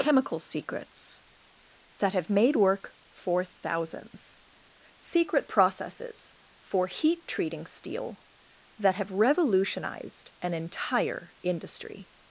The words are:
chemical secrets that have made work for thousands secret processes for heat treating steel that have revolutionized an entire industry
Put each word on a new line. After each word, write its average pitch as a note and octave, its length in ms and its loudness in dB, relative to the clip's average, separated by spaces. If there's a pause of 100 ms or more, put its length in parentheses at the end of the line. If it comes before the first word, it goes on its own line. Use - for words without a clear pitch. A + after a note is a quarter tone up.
chemical C4 380 2
secrets - 880 -4 (720)
that F#3+ 140 2
have F3+ 140 0
made A3 280 4
work G3 420 2 (140)
for F3+ 320 0
thousands - 960 -6 (580)
secret E4 500 0
processes - 880 0 (260)
for F#3 280 0
heat - 400 0
treating D#3+ 400 -4
steel - 560 -6 (560)
that G3 160 2
have G3 160 -4
revolutionized G#3 1200 2 (100)
an F3+ 140 -2
entire E3 880 -2
industry - 680 -4 (220)